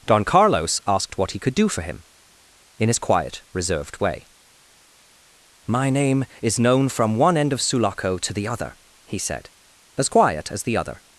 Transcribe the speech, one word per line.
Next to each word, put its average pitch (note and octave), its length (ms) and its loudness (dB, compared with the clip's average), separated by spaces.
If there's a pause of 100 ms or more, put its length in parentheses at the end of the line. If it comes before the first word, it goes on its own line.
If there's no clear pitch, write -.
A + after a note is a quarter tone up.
Don G#2+ 200 4
Carlos E3 600 2
asked - 300 -2
what F#2+ 140 -2
he G2+ 80 -10
could C3 160 -2
do G#3 140 2
for - 120 -6
him, D#2 220 -10 (760)
in A2 80 2
his A#2 120 0
quiet, E2 440 -2 (100)
reserved F2 480 -4
way. F2 240 -2 (1400)
"'My C3 220 0
name C3+ 360 2 (160)
is A2+ 180 0
known C3 300 4
from A2 280 0
one E3 200 4
end D3 160 0
of B2 80 -4
Sulaco G2 560 0
to - 160 -8
the G2+ 140 -4
other,' A2 300 -8 (280)
he - 120 -8
said, - 320 -8 (480)
as C3+ 120 -2
quiet A#2 420 2
as G2 120 -8
the A#2 140 -2
other. - 260 -6 (160)